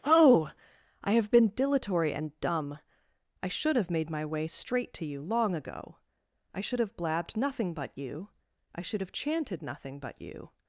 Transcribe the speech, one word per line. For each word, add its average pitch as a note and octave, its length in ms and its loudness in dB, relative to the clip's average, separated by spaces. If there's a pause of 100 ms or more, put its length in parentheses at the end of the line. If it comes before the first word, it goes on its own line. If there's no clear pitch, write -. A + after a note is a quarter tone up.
Oh! C#4 480 8 (520)
I G3+ 100 0
have A3 180 2
been A3+ 220 6
dilatory G3+ 600 2
and D3+ 260 -4
dumb; D3 400 -2 (640)
I F3+ 40 -4
should D4+ 280 -2
have G3 160 0
made D#3+ 180 -2
my D#3 160 -4
way D#3 220 -4
straight - 500 -6
to E3 100 -8
you C#3+ 160 -8
long G3+ 340 0
ago; - 440 -8 (540)
I F3+ 80 -6
should A#3+ 180 -4
have G#3+ 180 -2
blabbed E3+ 400 -2
nothing A3 380 -2
but C#3+ 220 -6
you, C#3 340 -8 (440)
I - 80 -8
should F#3+ 180 -4
have F#3+ 120 -6
chanted D4 500 -4
nothing C#3 380 -10
but C#3 220 -10
you. - 300 -12 (180)